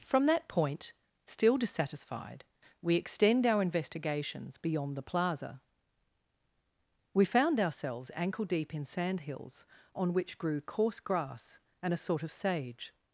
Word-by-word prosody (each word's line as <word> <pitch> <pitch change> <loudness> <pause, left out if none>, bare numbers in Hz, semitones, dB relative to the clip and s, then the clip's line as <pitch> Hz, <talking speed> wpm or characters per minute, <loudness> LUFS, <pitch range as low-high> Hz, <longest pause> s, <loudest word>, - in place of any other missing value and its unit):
From 265 +1 +4
that 325 +1 +4
point, 160 - -1 0.3
still 230 +4 +5
dissatisfied, 160 - -4 0.4
we 170 0 +3
extend 220 +7 +4
our 220 -3 +5
investigations 155 -6 -3
beyond 145 -4 -2
the - - -4
Plaza. 170 -3 -2 1.5
We 200 0 +7
found 250 - +4
ourselves 130 - -2
ankle 190 +6 -2
deep 165 -5 -2
in 150 -2 -4
sandhills 160 -6 -5 0.3
on 180 -2 0
which 185 0 -1
grew 155 -4 -2
coarse 215 +8 0
grass 160 - -4 0.2
and 180 -1 0
a - - 0
sort 165 -2 -2
of 160 - -5
sage. 155 - -3
175 Hz, 135 wpm, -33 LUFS, 150-200 Hz, 1.5 s, We